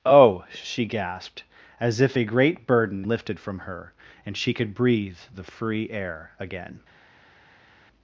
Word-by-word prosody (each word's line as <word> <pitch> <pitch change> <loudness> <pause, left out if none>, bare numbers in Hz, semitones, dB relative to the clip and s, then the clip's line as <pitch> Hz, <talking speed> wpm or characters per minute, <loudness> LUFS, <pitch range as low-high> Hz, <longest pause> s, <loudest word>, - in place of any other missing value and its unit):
"Oh!" 115 -10 +9
she - - -4
gasped, - - -7 0.4
as 120 +1 0
if 135 0 +4
a 125 - +3
great 125 +4 +2
burden 110 -6 +2
lifted 115 0 -3
from 100 -3 -9
her - - -13 0.3
and 100 - -9
she 120 +4 -1
could 115 -5 -3
breathe 105 -6 +1 0.2
the 95 - -13
free 110 +3 -5
air 90 -7 -8
again. - - -11
110 Hz, 140 wpm, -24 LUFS, 100-120 Hz, 0.4 s, Oh